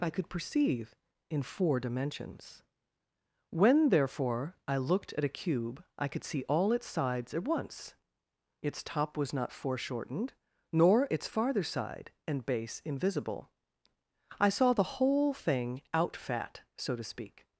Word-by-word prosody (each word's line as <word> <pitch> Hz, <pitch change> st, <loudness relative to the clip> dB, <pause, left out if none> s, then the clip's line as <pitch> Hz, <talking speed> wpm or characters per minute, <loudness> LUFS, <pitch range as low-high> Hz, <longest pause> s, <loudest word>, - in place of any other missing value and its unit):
I 175 Hz, -, +1 dB
could 175 Hz, +2 st, -4 dB
perceive 140 Hz, -, 0 dB, 0.3 s
in 150 Hz, -4 st, -1 dB
four 150 Hz, -2 st, +1 dB
dimensions. 130 Hz, +3 st, -6 dB, 0.9 s
When, 260 Hz, -, +7 dB
therefore, 135 Hz, -, +1 dB
I 135 Hz, 0 st, +1 dB
looked 175 Hz, +9 st, 0 dB
at 150 Hz, -, -2 dB
a 145 Hz, -, +3 dB
cube 130 Hz, -2 st, -3 dB
I 145 Hz, -, -1 dB
could 140 Hz, -, -6 dB
see 145 Hz, -5 st, -3 dB
all 170 Hz, +11 st, +3 dB
its 240 Hz, +1 st, 0 dB
sides 125 Hz, -2 st, -2 dB
at 165 Hz, -, -1 dB
once. 325 Hz, -, -3 dB, 0.7 s
Its 145 Hz, -, -3 dB
top 150 Hz, 0 st, -2 dB
was 145 Hz, -3 st, -1 dB
not 130 Hz, -4 st, -2 dB
foreshortened, 130 Hz, -, -4 dB, 0.4 s
nor 190 Hz, +12 st, +7 dB
its -, -, -1 dB
farther 240 Hz, +5 st, +1 dB
side -, -, -5 dB, 0.2 s
and 140 Hz, -6 st, -2 dB
base 115 Hz, -4 st, -2 dB
invisible. 160 Hz, +6 st, -2 dB, 0.9 s
I 205 Hz, -, +6 dB
saw 250 Hz, +5 st, +5 dB
the 200 Hz, -6 st, +1 dB
whole 280 Hz, +2 st, +4 dB
thing 130 Hz, -, -2 dB
out 165 Hz, +1 st, +1 dB
fat, -, -, -5 dB, 0.2 s
so -, -, -2 dB
to 120 Hz, -, -6 dB
speak. 110 Hz, -, -11 dB
150 Hz, 145 wpm, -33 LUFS, 130-195 Hz, 0.9 s, When